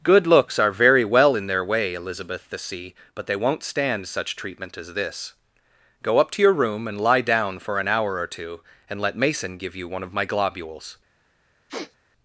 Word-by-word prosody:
Good 195 0 +6
looks 165 0 +5
are 105 0 +4
very 120 +4 +6
well 130 +6 +5
in 100 -1 -5
their 95 -1 0
way, 105 -2 -1
Elizabeth; 90 +1 -9
the - - -9
sea 90 0 -10 0.2
but - - -9
they 100 - -2
won't 125 +9 -2
stand 125 -10 -2
such - - -5
treatment - - -11
as - - -13
this. - - -6 0.7
Go - - +2
up - - +3
to - - -4
your 200 -1 +7
room 110 - -2
and 105 -1 -8
lie 125 +4 +4
down 110 -6 0
for 100 - -5
an 100 - -3
hour 105 -3 0
or 85 - -3
two, 85 0 -12 0.3
and 100 0 -9
let 100 +1 -2
Mason 135 -9 -1
give 95 0 -10
you 90 -2 -10
one 95 0 -8
of 95 +1 -11
my 100 - 0
globules." 90 -6 -5
100 Hz, 200 wpm, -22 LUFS, 95-120 Hz, 0.7 s, your